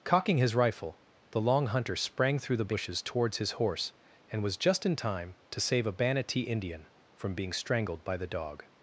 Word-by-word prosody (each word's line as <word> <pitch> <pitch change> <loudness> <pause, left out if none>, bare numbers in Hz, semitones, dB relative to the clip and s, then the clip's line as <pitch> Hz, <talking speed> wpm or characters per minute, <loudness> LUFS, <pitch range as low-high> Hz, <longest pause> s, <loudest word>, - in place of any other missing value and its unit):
Cocking 180 0 +4
his 125 -3 +4
rifle, 115 -10 +1 0.3
the 110 - 0
long 130 +5 +4
hunter 125 +1 -1
sprang 135 +2 +2
through 130 -1 -1
the 115 - 0
bushes 95 -4 -2
towards 120 -4 0
his 105 - 0
horse, - - -1 0.4
and 110 -1 -3
was 100 -2 -1
just 185 - +3
in 175 -5 +2
time 90 -5 -4 0.2
to - - -5
save 120 -3 +3
a 105 - 0
Banattee 125 +2 +1
Indian 95 -9 -4 0.3
from 95 -2 -5
being 95 -2 -5
strangled 100 -7 -1
by 95 -1 -2
the 90 0 -6
dog. 75 -4 -7
115 Hz, 195 wpm, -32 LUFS, 95-125 Hz, 0.4 s, Cocking